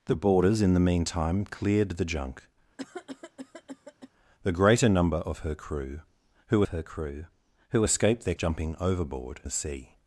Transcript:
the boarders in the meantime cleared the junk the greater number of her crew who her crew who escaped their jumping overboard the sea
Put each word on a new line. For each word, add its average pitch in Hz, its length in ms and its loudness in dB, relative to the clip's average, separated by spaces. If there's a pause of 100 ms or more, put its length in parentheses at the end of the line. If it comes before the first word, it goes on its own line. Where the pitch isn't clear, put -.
the 143 100 0
boarders 98 480 4
in 92 100 6
the 90 60 6
meantime 90 640 2
cleared 104 460 0
the 87 140 -2
junk 71 420 -8 (1900)
the 95 100 -2
greater 104 380 4
number 87 280 4
of 82 200 -6
her 78 160 -6
crew 71 480 -10 (460)
who 104 180 4
her 82 160 -6
crew 76 460 -10 (440)
who 110 140 2
escaped 113 420 2
their 87 100 -2
jumping 80 460 -4
overboard 71 640 -4
the 71 80 -10
sea 69 460 -8 (100)